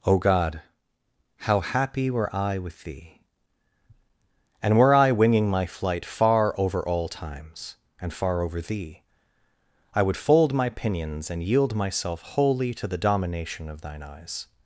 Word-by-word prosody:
O 95 +1 +4
God, 90 -4 +1 0.8
how 105 -1 +2
happy 135 +4 -2
were 115 -5 -2
I 100 0 -2
with 90 -3 -11
thee! 80 0 -15 1.4
And 105 +1 +2
were 130 +4 +8
I 135 -1 +7
winging 110 -2 +4
my 95 -2 -1
flight 90 0 -5
far 110 -2 +2
over 95 -2 -1
all 85 -1 -3
times, 80 0 -12 0.2
and 90 -2 -7
far 90 +2 -2
over 85 0 -4
thee, 90 -3 -9 0.9
I 100 - +2
would 95 -1 0
fold 150 -1 +5
my 130 -2 +1
pinions 80 -9 -6
and 85 -1 -6
yield 125 +4 +1
myself 95 -5 -3
wholly 130 -3 0
to 105 - -6
the 90 -2 -5
domination 85 -4 -2
of 75 0 -13
thine 75 -1 -12
eyes. 75 +3 -10
95 Hz, 150 wpm, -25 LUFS, 85-110 Hz, 1.4 s, were